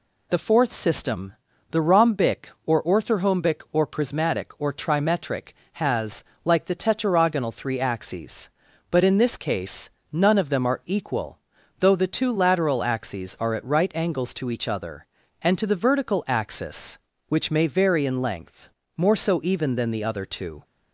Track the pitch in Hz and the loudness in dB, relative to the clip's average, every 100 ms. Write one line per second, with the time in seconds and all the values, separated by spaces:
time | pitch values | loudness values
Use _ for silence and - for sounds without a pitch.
0 | _ _ _ 175 - 220 247 - 175 151 | _ _ _ -4 4 4 4 0 -2 0
1 | - 98 95 - _ _ _ 165 156 190 | -4 -4 -6 -14 _ _ _ -2 4 6
2 | 233 202 156 95 - - - 160 165 208 | 6 4 0 0 -8 -12 0 0 2 0
3 | 214 208 196 185 165 156 - 151 151 - | 2 0 2 0 0 -2 -4 -2 0 -2
4 | 139 147 165 120 - - 147 135 - 147 | -4 -2 -2 -2 -6 -6 -6 -4 -2 0
5 | 151 175 - 101 - _ _ - 151 117 | 0 -2 -4 -8 -8 _ _ -4 0 0
6 | 110 - _ _ 165 170 - 175 220 214 | -2 -8 _ _ 0 0 0 -2 0 0
7 | 208 170 165 147 120 - 135 131 131 117 | 2 2 2 0 -4 -6 -6 -2 0 -2
8 | - 87 76 - - _ _ _ _ 175 | -6 -10 -10 -16 -20 _ _ _ _ 4
9 | 185 196 240 - - 107 95 - - _ | 4 4 2 0 -4 -4 -4 -12 -16 _
10 | _ 151 196 214 147 135 123 127 - 202 | _ 2 4 4 2 0 0 -2 -4 -6
11 | - 117 76 - _ _ _ _ 185 185 | -2 -4 -4 -14 _ _ _ _ 2 4
12 | 185 - 254 214 180 185 160 127 110 113 | 0 0 -2 2 2 4 2 0 0 -2
13 | - 101 92 - 113 110 123 147 185 160 | -4 -10 -10 -4 -2 -2 0 0 0 -2
14 | 170 135 123 - 127 117 - 101 85 73 | -4 -2 -4 -6 -6 -4 -4 -4 -6 -12
15 | _ _ _ _ 170 185 202 190 233 277 | _ _ _ _ 0 0 0 0 2 0
16 | 262 190 - 120 107 - 80 - - - | 0 -2 0 -2 -2 -8 -10 -10 -14 -16
17 | _ _ _ 156 - 156 160 147 190 170 | _ _ _ -2 0 0 0 2 2 2
18 | 139 127 127 87 73 _ - _ _ - | 0 -2 -2 -4 -10 _ -20 _ _ 0
19 | 180 214 - 180 175 185 151 120 117 113 | 2 2 2 0 0 0 0 0 -2 -2
20 | 107 107 95 - 87 76 _ _ _ | -2 -4 -8 -8 -8 -10 _ _ _